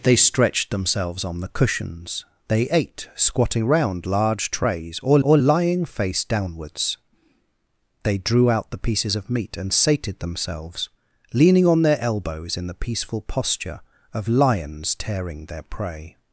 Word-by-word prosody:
They 125 Hz, -1 st, +6 dB
stretched -, -, +5 dB
themselves 95 Hz, -2 st, -1 dB
on 85 Hz, -2 st, -6 dB
the 95 Hz, -, -6 dB
cushions, 85 Hz, 0 st, -3 dB, 0.2 s
they 110 Hz, +3 st, +1 dB
ate 165 Hz, -3 st, -1 dB
squatting 115 Hz, -1 st, +2 dB
round 115 Hz, -, +1 dB
large 105 Hz, +1 st, 0 dB
trays, 85 Hz, 0 st, -3 dB
or 145 Hz, +3 st, +6 dB
or 150 Hz, +3 st, +6 dB
lying 170 Hz, +5 st, +3 dB
face 100 Hz, -, -2 dB
downwards 85 Hz, -9 st, -3 dB, 1.1 s
they 100 Hz, -1 st, +1 dB
drew 120 Hz, +6 st, +3 dB
out 110 Hz, -3 st, 0 dB
the -, -, -9 dB
pieces 110 Hz, -2 st, 0 dB
of 105 Hz, +1 st, -8 dB
meat 120 Hz, -5 st, -4 dB
and 95 Hz, 0 st, -6 dB
sated 145 Hz, -10 st, +3 dB
themselves, 85 Hz, -1 st, -6 dB, 0.5 s
leaning 180 Hz, +6 st, +7 dB
on 165 Hz, -1 st, +5 dB
their 150 Hz, -4 st, +3 dB
elbows 90 Hz, -9 st, -4 dB
in 90 Hz, 0 st, -7 dB
the 90 Hz, -, -8 dB
peaceful 115 Hz, +1 st, -5 dB
posture -, -, -3 dB, 0.3 s
of 110 Hz, +1 st, -5 dB
lions 90 Hz, -, +1 dB
tearing 90 Hz, -7 st, -7 dB
their 80 Hz, -3 st, -11 dB
prey. 85 Hz, -4 st, -10 dB
100 Hz, 145 wpm, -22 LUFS, 85-125 Hz, 1.1 s, leaning